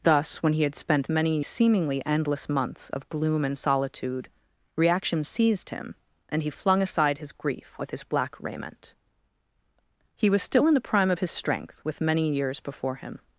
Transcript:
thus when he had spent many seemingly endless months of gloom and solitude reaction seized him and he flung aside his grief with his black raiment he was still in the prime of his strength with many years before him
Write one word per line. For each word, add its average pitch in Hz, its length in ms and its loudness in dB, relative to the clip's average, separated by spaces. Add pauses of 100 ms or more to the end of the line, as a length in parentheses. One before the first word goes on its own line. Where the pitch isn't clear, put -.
thus 156 380 2
when 156 120 4
he 156 100 2
had 147 120 -2
spent 143 340 0
many 160 320 2
seemingly 165 640 2
endless 151 440 0
months - 420 -2
of 139 180 -8
gloom 156 360 0
and 139 120 -2
solitude 131 720 -2 (480)
reaction 165 480 2
seized 226 460 0
him - 240 -10 (340)
and 156 140 -2
he 151 80 -4
flung 190 320 2
aside 151 360 0
his - 140 -12
grief - 460 -6
with - 120 -6
his - 140 -10
black 139 360 -2
raiment - 540 -10 (1200)
he 208 160 2
was 196 120 2
still 269 240 4
in 320 80 6
the 269 60 4
prime 190 300 2
of 180 100 0
his 175 120 -4
strength - 540 -6
with 156 160 -6
many 160 320 2
years 139 280 -2
before 131 360 -6
him 117 240 -12 (180)